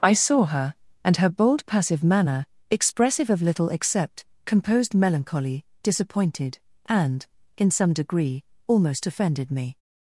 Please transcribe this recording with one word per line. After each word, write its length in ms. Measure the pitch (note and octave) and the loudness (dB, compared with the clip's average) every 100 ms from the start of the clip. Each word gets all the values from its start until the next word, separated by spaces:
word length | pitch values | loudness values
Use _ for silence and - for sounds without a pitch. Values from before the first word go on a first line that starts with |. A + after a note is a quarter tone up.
I 100 | F#3+ | 4
saw 320 | G#3+ - C#4+ | 2 2 2
her; 280 | E3 C#3+ C3+ - - - | 2 0 -4 -8 -20 -4
and 140 | F#3+ E3+ | 0 2
her 120 | F#3 | 2
bold 360 | F3+ A3+ D4 - | 2 2 2 -2
passive 360 | G#3+ F3 D#3+ | -2 0 0
manner, 440 | D#3+ G3 D#3+ C3 C#3 - _ | 2 2 0 -2 -8 -16 _
expressive 580 | G#3+ - - B3 - B3 | -2 -2 0 0 0 -2
of 140 | F#3+ | 0
little 260 | E3+ E3 E3+ | 0 0 -2
except 560 | E3 - G3+ D3+ - - _ | -2 -2 -2 -4 -8 -20 _
composed 500 | - G#3 G#3 A#3 A#3+ | 0 0 2 0 2
melancholy, 680 | G3 F#3+ D#3 C3+ D3+ C3+ C3+ _ - | 2 2 0 -2 -4 -4 -6 _ -6
disappointed, 760 | G#3+ F#3 G3 G3+ F#3 - C3+ - _ - - | -4 -2 -4 -2 -2 -2 -8 -8 _ -20 -2
and, 400 | G#3+ C#3+ C3 - _ _ - | 0 0 -2 -8 _ _ 0
in 120 | G3 | 0
some 240 | - F3+ | 2 0
degree, 500 | D#3+ D3 F3 C#3+ C3 _ - - | 0 -2 -2 -2 -6 _ -14 0
almost 400 | A3+ E3 C3+ F#3 | 2 2 -2 -6
offended 440 | - F#3+ C#3 C3 | -2 -2 -2 -4
me. 240 | C3+ B2+ - _ _ | -6 -6 -10 _ _